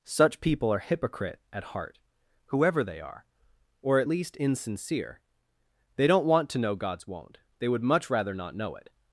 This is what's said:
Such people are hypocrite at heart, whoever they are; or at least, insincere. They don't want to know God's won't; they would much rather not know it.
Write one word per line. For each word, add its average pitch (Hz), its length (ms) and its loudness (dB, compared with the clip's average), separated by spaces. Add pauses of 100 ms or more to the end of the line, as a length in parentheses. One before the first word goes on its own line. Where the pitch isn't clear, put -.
Such - 380 2
people 120 320 0
are 101 60 0
hypocrite - 600 -4 (140)
at 101 120 -8
heart, - 340 -10 (480)
whoever 151 360 2
they 85 160 -6
are; - 260 -14 (560)
or 135 180 4
at 131 100 2
least, 170 300 -4
insincere. 123 840 -2 (760)
They 139 120 4
don't 175 180 6
want 160 260 4
to 135 80 -2
know 107 160 0
God's 92 320 -8
won't; 90 320 -14 (200)
they 120 80 -2
would 120 160 2
much 151 260 2
rather 104 240 0
not 90 220 -8
know 101 200 -6
it. - 140 -20 (240)